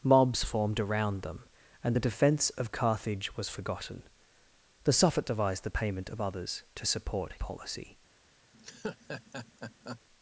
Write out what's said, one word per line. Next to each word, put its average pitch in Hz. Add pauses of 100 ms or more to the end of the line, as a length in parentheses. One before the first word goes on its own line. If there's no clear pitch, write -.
Mobs 131
formed 107
around 104
them, 85 (380)
and 120
the 120
defence 143
of 120
Carthage 107
was 104
forgotten. 92 (840)
The 139
Suffet 160
devised 104
the 104
payment 95
of 110
others 92 (120)
to -
support -
policy. - (2250)